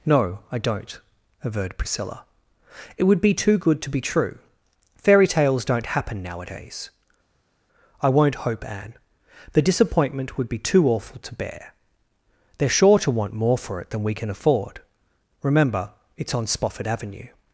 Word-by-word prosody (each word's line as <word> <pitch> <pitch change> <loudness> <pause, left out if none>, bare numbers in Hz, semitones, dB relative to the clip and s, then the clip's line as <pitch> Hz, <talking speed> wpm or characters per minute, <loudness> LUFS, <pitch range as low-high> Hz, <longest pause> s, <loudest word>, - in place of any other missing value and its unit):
"No, 120 - +2
I 125 - -3
don't," 110 -3 -5 0.4
averred 105 -6 -5
Priscilla. - - -6 0.7
"It - - 0
would 190 -1 +5
be 205 -2 +4
too 210 0 +3
good 160 -4 +1
to - - -6
be 135 -1 -3
true. - - -2 0.6
Fairy 200 -1 +6
tales 135 -7 +2
don't 120 -3 -1
happen 105 -5 -4
nowadays. 90 0 -11 1.1
I 140 - +4
won't 145 0 +3
hope, 115 -3 -4
Anne. 105 +2 -11 0.6
The 155 - +5
disappointment 145 - +1
would 125 -4 -3
be 120 - -4
too 155 - +4
awful 110 -3 -4
to - - -13
bear. - - -10 0.8
They're - - +1
sure 205 +2 +7
to 140 - 0
want 110 -2 -3
more 115 +3 +1
for 95 -3 -8
it - - -14
than 110 - -4
we 110 0 -2
can 110 - -7
afford. 100 +1 0 0.6
Remember, 130 -9 +2 0.3
it's - - -6
on 115 -3 -2
Spofford 105 0 -3
Avenue." 115 +1 -7
125 Hz, 155 wpm, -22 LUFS, 110-150 Hz, 1.1 s, sure